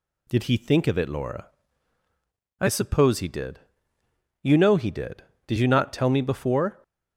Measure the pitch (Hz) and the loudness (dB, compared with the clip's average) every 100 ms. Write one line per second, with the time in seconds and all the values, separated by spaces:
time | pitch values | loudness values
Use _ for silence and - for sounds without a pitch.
0 | _ _ _ 123 - 120 - 147 156 90 | _ _ _ -2 0 -2 2 2 2 -2
1 | 73 73 64 - - _ _ _ _ _ | -4 -6 -8 -10 -16 _ _ _ _ _
2 | _ _ _ _ _ _ 117 - - - | _ _ _ _ _ _ -4 -2 -2 2
3 | 139 113 87 73 65 - _ _ _ _ | 2 2 -6 -8 -10 -12 _ _ _ _
4 | _ _ _ _ 135 151 190 196 113 80 | _ _ _ _ 2 4 4 2 -2 -6
5 | 60 - _ _ - 107 123 131 - - | -12 -12 _ _ -6 0 2 2 0 -4
6 | 127 135 131 123 127 131 185 - _ _ | -2 0 -2 -4 -2 -2 -4 -8 _ _
7 | _ | _